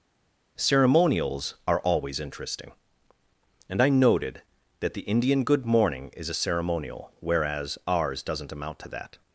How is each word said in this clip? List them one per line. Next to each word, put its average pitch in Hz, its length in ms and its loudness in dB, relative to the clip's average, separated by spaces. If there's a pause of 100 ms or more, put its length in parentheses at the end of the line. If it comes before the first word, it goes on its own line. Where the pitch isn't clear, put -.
(580)
Ceremonials 127 960 2 (140)
are 87 120 4
always 71 380 0
interesting; - 540 -10 (960)
and 98 140 0
I 143 80 4
noted 107 500 2 (400)
that 87 140 -2
the 101 80 -8
Indian 123 420 0
good 135 220 0
morning 90 480 2
is 80 160 -8
a 78 40 -4
ceremonial, 85 760 -2 (100)
whereas 76 560 -2 (100)
ours 80 360 0
doesn't 73 300 -6
amount 73 260 -8
to - 100 -16
that. - 300 -12 (160)